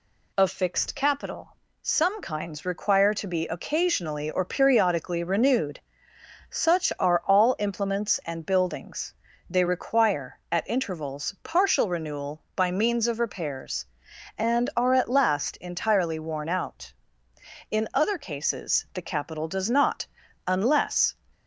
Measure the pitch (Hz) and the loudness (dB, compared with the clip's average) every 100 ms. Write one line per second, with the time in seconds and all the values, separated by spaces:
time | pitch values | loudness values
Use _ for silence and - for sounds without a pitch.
0 | _ _ _ - 190 - 180 - - - | _ _ _ 2 2 2 -2 0 -6 0
1 | 285 277 190 170 - _ _ _ - - | 0 0 -4 -10 -14 _ _ _ -6 0
2 | 339 415 302 156 170 151 185 175 - 196 | 0 0 -6 -6 -6 -6 -6 -4 2 4
3 | 202 214 190 165 160 180 - 311 359 - | 4 2 -2 -2 -2 -6 -2 0 0 0
4 | 170 151 151 - 180 - 269 247 180 170 | -2 -2 -2 -2 -2 2 4 6 4 0
5 | - 170 170 202 262 240 147 - _ _ | -2 -4 0 2 4 4 0 -8 _ _
6 | _ - - - - - - 359 - - | _ -20 -20 -20 -12 -2 2 2 2 0
7 | 185 175 - 196 233 - 208 - 196 196 | 2 2 4 4 4 2 -2 -2 -2 0
8 | 214 - - 165 160 190 180 147 - - | -2 -4 -4 -6 2 2 2 -2 -8 -10
9 | - _ _ - - 180 180 180 - 226 | -12 _ _ -20 -2 0 2 -2 0 2
10 | 220 156 147 - _ 170 - 254 - 170 | 4 2 -6 -14 _ -2 0 -4 -2 -4
11 | 143 143 - - - 339 392 - 208 170 | -6 -6 -8 -10 -2 0 2 2 0 0
12 | 156 147 143 156 _ - 180 185 233 233 | -2 -4 -6 -8 _ -2 0 2 0 0
13 | 233 226 233 - 156 135 139 - - _ | -2 -2 -4 -2 -6 -6 -8 -10 -10 _
14 | - - - - 226 240 240 - 254 262 | -20 -20 -18 -4 0 2 2 2 4 2
15 | - 269 208 147 - - 175 175 220 208 | 4 2 2 0 -4 -8 -10 -4 2 2
16 | 170 160 156 156 151 180 139 _ - _ | 2 -2 -4 -4 -2 -2 -2 _ -20 _
17 | _ _ _ _ - - - 214 220 - | _ _ _ _ -20 -20 -4 -2 0 0
18 | 339 381 - 143 - 131 120 - - - | 0 0 -6 -6 -4 -6 -4 -4 -4 -10
19 | - 160 147 151 160 190 190 262 214 - | -4 -4 -2 -4 -2 -2 0 2 2 -2
20 | - _ _ _ - 185 220 294 - - | -14 _ _ _ -2 0 2 2 0 -2
21 | - - _ _ | -4 -4 _ _